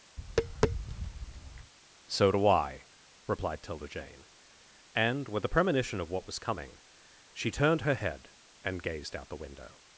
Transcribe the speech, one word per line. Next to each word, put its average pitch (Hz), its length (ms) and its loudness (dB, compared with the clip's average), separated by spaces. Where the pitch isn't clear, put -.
"So 98 240 6
do 101 140 4
I," 76 380 4
replied 90 340 -2
'Tilda 76 260 -8
Jane, - 380 -12
and, 120 360 2
with 104 160 0
a - 20 0
premonition 135 540 2
of 80 80 -4
what 92 160 -4
was - 120 -10
coming, 78 420 -6
she - 180 -4
turned 151 320 2
her 139 120 2
head 87 360 -4
and 92 220 -4
gazed 78 320 -6
out 69 140 -10
the 78 80 -6
window. 69 420 -14